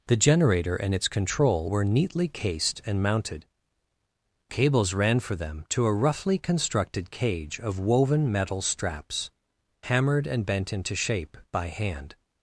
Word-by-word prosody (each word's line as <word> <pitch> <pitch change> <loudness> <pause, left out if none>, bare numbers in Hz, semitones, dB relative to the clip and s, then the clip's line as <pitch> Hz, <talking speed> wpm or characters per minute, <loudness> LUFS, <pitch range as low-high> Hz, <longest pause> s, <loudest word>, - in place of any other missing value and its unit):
The 120 - +4
generator 105 - +5
and 100 +1 -2
its 95 - +1
control 100 - +1
were 105 0 0
neatly 170 - +1
cased 85 - -2
and 100 -2 -1
mounted. 100 -6 -1 1.1
Cables 125 -7 +3
ran 105 +5 +3
for 105 -4 -5
them 80 -2 -9
to 125 0 +1
a 110 - +3
roughly 150 - +1
constructed 115 - -1
cage 85 -10 -4
of 105 -5 -5
woven 135 +6 +3
metal 95 -1 -2
straps, - - -3 0.5
hammered 140 +4 +2
and 120 -9 -2
bent 95 0 -2
into 95 -1 -4
shape 95 -5 -2 0.2
by 85 - -2
hand. 85 -6 -6
105 Hz, 145 wpm, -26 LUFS, 95-130 Hz, 1.1 s, generator